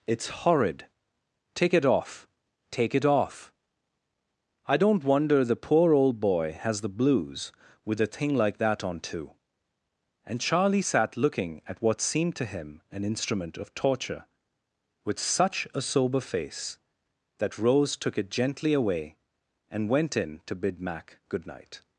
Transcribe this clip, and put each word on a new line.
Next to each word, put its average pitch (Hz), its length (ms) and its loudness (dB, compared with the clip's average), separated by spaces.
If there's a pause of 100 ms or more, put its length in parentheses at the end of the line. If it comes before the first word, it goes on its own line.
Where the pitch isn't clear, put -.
"It's 117 220 -2
horrid! 123 560 2 (680)
Take 175 200 0
it 160 120 4
off, 104 420 2 (440)
take 117 240 0
it 135 100 2
off! 139 460 2 (1160)
I 139 120 2
don't 196 260 4
wonder 139 400 4
the 117 120 2
poor 160 380 4
old 135 260 4
boy 87 320 2
has 104 300 -4
the 110 60 -6
blues 98 640 0 (320)
with 107 160 -2
a 107 60 4
thing 147 300 -4
like 107 220 2
that 107 260 -2
on;" 87 160 -6
too 76 320 -10 (1000)
and 117 100 -6
Charlie 196 420 2
sat 113 340 0
looking 104 500 -2
at - 160 -8
what 110 180 2
seemed 165 360 -2
to 131 100 -4
him 80 360 -10 (100)
an 101 120 -6
instrument 101 540 -4
of 98 160 -10
torture, 127 520 -2 (760)
with 104 140 -2
such - 560 -2
a 139 80 -2
sober 131 380 0
face - 580 -6 (600)
that 101 200 -4
Rose 135 380 2
took - 200 -6
it 101 140 -4
gently 139 420 -2
away, 95 440 -2 (560)
and 104 180 -2
went 147 260 0
in 78 300 -4
to - 80 -6
bid 92 260 -4
Mac 87 380 -10 (100)
good 85 200 -6
night. - 320 -18 (180)